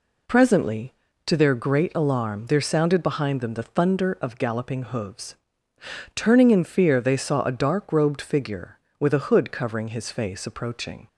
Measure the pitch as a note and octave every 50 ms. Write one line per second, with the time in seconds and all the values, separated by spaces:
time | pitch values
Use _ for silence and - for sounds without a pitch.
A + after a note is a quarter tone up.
0 | _ _ _ _ _ - - A#3+ C4 B3 G#3+ D#3+ - - A2 A2 B2 C3 _ _
1 | _ _ _ _ _ - F3 C#3+ D#3 C#3+ C3 A#2 - C#3+ C3+ C#3+ E3 - - E3+
2 | D#3 C#3+ C3+ B2 A#2 G#2+ G#2 G#2 A#2 B2 D3+ D3 C#3 - - D#3 D#3+ E3+ F#3 F3+
3 | - - - - D3 C#3 C#3 C3 A#2+ A2+ A2+ A2+ A2+ - _ - E3+ F#3 F#3+ F#3
4 | F#3+ F#3 F#3 - - B2+ - - C3+ A#2+ A2+ A#2 B2 - C3+ C3 B2 G#2+ B2 A#2+
5 | G#2 F#2+ - - - - - _ _ _ _ _ _ _ _ _ - - - -
6 | - - _ - - G#3+ A#3 B3+ B3+ A#3+ A3 F#3 D#3+ - - - F#3 D#3+ C3+ B2+
7 | A2 C3 C3+ C3 - - D3 C3+ - A#2+ C3 A2+ C#3+ C#3 E3+ G#3 - - D#3+ D#3
8 | D3+ D3 C#3+ C3 - - - D3 A#2+ A2 G#2 F2+ F2+ - - _ _ _ _ _
9 | C#3+ D3 D3 C#3 - - A#3+ G3 C3 - - - B2+ A2+ A2 A2+ A2 A2+ A2+ A#2
10 | - - - - A2+ F#2+ F#2+ - - A2+ - - A#2+ A#2+ A#2+ - - - F2 -
11 | - _ _